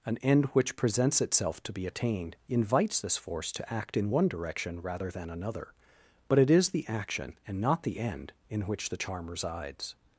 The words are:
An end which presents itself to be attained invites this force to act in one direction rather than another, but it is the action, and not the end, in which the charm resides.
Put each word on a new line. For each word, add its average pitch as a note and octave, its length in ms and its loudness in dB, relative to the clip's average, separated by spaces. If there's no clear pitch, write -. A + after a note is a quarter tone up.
An A2+ 200 -2
end C#3 220 6
which - 300 2
presents B2 460 2
itself - 400 0
to - 120 -10
be F#2+ 120 -4
attained F2+ 500 -2
invites B2+ 520 2
this - 160 -2
force - 340 -6
to - 220 -6
act A2 220 -4
in G#2 140 2
one D#3+ 220 4
direction E2+ 520 -6
rather F2+ 300 -4
than E2+ 180 -8
another, F2 440 -6
but C3+ 100 8
it C3+ 100 8
is F3+ 200 8
the - 180 -2
action, G2+ 580 -6
and G2 140 -4
not C#3 240 2
the G#2+ 160 -4
end, D#2+ 320 -6
in G#2+ 140 -2
which G2 260 -4
the F2+ 100 -4
charm F2 320 -6
resides. E2 680 -8